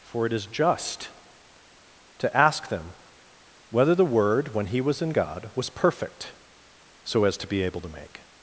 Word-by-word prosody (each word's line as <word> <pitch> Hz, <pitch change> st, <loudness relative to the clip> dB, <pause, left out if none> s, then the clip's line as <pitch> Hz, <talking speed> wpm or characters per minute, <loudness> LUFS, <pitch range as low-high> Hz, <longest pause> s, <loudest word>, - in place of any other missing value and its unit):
For 115 Hz, -1 st, -4 dB
it 115 Hz, -, -2 dB
is 110 Hz, -4 st, -3 dB
just 115 Hz, -, -1 dB, 1.1 s
to -, -, -2 dB
ask -, -, +5 dB
them, -, -, -7 dB, 0.8 s
whether 130 Hz, +9 st, +4 dB
the 190 Hz, +1 st, +6 dB
Word, 115 Hz, -, +2 dB
when 105 Hz, -2 st, -2 dB
He 125 Hz, +1 st, -1 dB
was 145 Hz, +2 st, -1 dB
in 165 Hz, -1 st, -1 dB
God, 155 Hz, -, -3 dB
was -, -, -3 dB
perfect, -, -, -2 dB, 0.7 s
so 110 Hz, -3 st, +1 dB
as 100 Hz, -, +2 dB
to -, -, -7 dB
be 100 Hz, -1 st, -1 dB
able 90 Hz, -1 st, -4 dB
to 90 Hz, -, -12 dB
make. 75 Hz, -1 st, -17 dB
115 Hz, 170 wpm, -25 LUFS, 100-135 Hz, 1.1 s, the